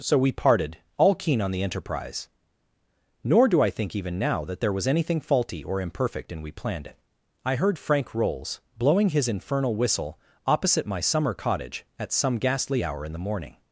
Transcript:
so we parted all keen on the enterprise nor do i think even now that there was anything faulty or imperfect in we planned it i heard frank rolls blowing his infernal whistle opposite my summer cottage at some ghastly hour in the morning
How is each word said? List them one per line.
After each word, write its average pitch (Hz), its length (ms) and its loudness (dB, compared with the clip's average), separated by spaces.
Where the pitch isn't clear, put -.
so - 160 4
we 131 140 4
parted 92 480 2
all 180 200 6
keen 131 260 0
on 95 80 0
the 95 140 0
enterprise 78 640 -6
nor 208 240 6
do 175 120 4
i 107 100 4
think 101 260 -4
even 87 200 -2
now 104 280 0
that 87 160 -6
there 107 120 0
was 95 140 -2
anything 160 340 0
faulty 123 440 -2
or 95 160 -4
imperfect - 500 -4
in 82 100 -8
we 78 120 -8
planned 85 340 -6
it - 140 -18
i 131 120 -2
heard 175 240 -2
frank 143 340 0
rolls 82 460 -2
blowing 175 320 4
his 139 200 2
infernal 123 460 -2
whistle 101 460 -2
opposite 156 400 0
my 98 140 -4
summer 147 340 0
cottage 78 500 -4
at 107 140 -6
some 127 260 0
ghastly 127 460 0
hour 73 200 -4
in 78 80 -6
the 82 60 -6
morning 92 400 -6